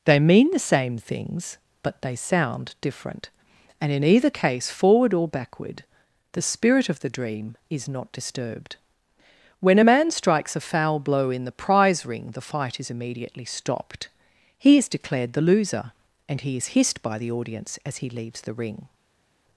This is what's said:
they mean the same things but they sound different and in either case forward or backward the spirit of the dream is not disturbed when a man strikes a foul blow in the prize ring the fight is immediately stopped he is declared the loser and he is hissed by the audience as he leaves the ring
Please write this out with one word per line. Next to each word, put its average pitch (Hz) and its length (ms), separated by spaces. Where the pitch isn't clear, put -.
they 143 140
mean 185 320
the 349 80
same 127 380
things - 640
but - 180
they 127 140
sound 127 680
different - 480
and 147 120
in 139 120
either 233 280
case 127 380
forward 220 440
or 170 140
backward 151 560
the - 80
spirit 247 480
of 165 120
the 131 80
dream 110 460
is 147 180
not 131 240
disturbed - 680
when 185 180
a 214 60
man 269 300
strikes - 440
a 156 60
foul 156 380
blow 139 300
in 127 140
the 127 80
prize 196 540
ring 117 260
the 127 100
fight 143 380
is 131 100
immediately 120 560
stopped - 600
he 285 200
is 254 100
declared 123 460
the 147 80
loser 170 500
and 135 120
he 131 140
is - 220
hissed - 240
by 110 160
the 117 140
audience 113 540
as 139 120
he 131 120
leaves 113 320
the 110 120
ring 113 360